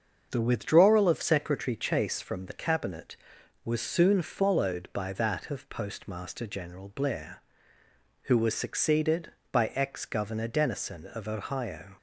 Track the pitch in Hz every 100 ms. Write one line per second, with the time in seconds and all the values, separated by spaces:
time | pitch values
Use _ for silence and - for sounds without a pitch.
0 | _ _ _ 117 117 123 - 160 196 220
1 | 196 147 - 151 - 139 - 117 - 151
2 | 101 - - 92 92 - - 160 107 82
3 | - - - - - _ - 117 - -
4 | 180 202 160 - 196 175 98 90 - 101
5 | 95 98 113 92 - 139 - - 104 -
6 | - 90 90 - 110 95 87 90 101 117
7 | 139 87 78 - _ _ _ _ _ _
8 | _ _ - 120 113 - 113 - - 156
9 | 151 165 - _ _ 123 110 131 139 -
10 | - 113 107 110 113 151 147 101 - 87
11 | 87 110 104 107 - 135 117 80 101 -